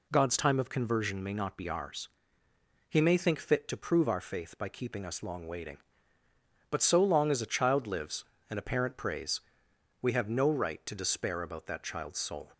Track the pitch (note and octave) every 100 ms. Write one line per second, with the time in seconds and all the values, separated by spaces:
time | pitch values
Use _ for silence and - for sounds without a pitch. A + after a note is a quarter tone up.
0 | _ D3 C3+ - D3 C3+ B2+ C3+ A2+ A#2
1 | G#2 G2 F#2+ G#2 G2 - E2+ D#2+ D2 -
2 | - _ _ _ _ _ _ _ _ D#3
3 | D#3+ F3 F3+ D#3 - D3 - - - E3+
4 | C3+ F#2 - F#2 E2 - G2+ - B2 A2+
5 | F#2 - G2+ F2 E2 F2 D2+ D2 _ _
6 | _ _ _ _ _ _ _ D3+ - F3
7 | G3 D#3+ D3+ C3 A2 - B2+ C#3 A#2 F2+
8 | D2+ - - _ _ G#2 - B2+ B2+ B2+
9 | G#2 D2+ - - _ _ _ _ _ _
10 | B2+ B2 G#2 A#2 C#3+ D3 F2 D#2 - G2
11 | F#2 - A2 F2 E2 E2 - D#2+ - E2+
12 | D2+ - - D2+ -